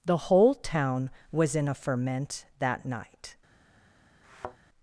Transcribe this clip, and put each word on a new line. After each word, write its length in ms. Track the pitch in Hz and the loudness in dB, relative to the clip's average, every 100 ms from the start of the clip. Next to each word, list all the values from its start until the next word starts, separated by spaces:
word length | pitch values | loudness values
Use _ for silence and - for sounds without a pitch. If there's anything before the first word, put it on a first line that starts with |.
The 140 | - 175 | 0 -2
whole 380 | - 185 233 | 4 6 6
town 560 | 277 - 160 135 127 131 - - | 4 -4 -2 -2 -2 -6 -10 -6
was 260 | 156 160 151 | 0 0 0
in 120 | 143 | -2
a 80 | |
ferment 720 | 135 - 123 127 127 143 - - _ | -4 -4 -2 -2 -4 -6 -10 -16 _
that 260 | 131 123 131 | -4 -4 -6
night. 500 | 117 - _ - - _ _ _ _ _ _ _ _ _ - - - _ _ | -10 -10 _ -20 -20 _ _ _ _ _ _ _ _ _ -16 -16 -16 _ _